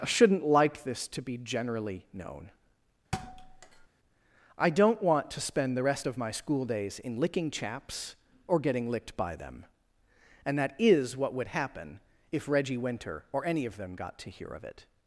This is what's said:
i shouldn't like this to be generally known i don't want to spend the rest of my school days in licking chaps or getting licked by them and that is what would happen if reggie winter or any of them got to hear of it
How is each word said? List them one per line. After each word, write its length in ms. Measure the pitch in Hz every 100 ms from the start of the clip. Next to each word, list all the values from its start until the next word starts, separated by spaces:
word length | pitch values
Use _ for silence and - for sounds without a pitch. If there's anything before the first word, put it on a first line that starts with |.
i 40 |
shouldn't 380 | - - 226 190
like 400 | 151 147 151 -
this 240 | 131 117 -
to 120 | -
be 160 | 135 123
generally 680 | 117 117 120 113 107 92 _
known 380 | 95 85 71 85 _ _ _ _ _ _ - - - - - - - - _ _ _ _ _ _ -
i 120 | 170
don't 320 | 160 208 226
want 280 | 185 151 -
to 100 | -
spend 340 | - 151 131 127
the 80 |
rest 240 | 135 139
of 140 | 143 127
my 120 | 113
school 360 | 107 - 143 123
days 320 | 110 101 -
in 200 | 123 117
licking 300 | 175 180 160
chaps 680 | - 107 127 - - - - _ _ -
or 120 | 170
getting 320 | 143 123 117
licked 260 | 117 - -
by 180 | 87
them 300 | 80 69 62 - _ _ _ _ _ _ -
and 140 | 139 143
that 160 | 135 -
is 400 | 226 165 123 127
what 160 | 135
would 140 | 127 113
happen 520 | 165 135 - 78 98 _ _ _
if 160 | 156 -
reggie 300 | 143 135 123
winter 480 | 123 120 101 76 _
or 100 | 135
any 220 | 151 165
of 120 | 120 98
them 180 | 92
got 240 | 90 90 -
to 100 | -
hear 200 | - 85
of 140 | 73
it 220 | - - - _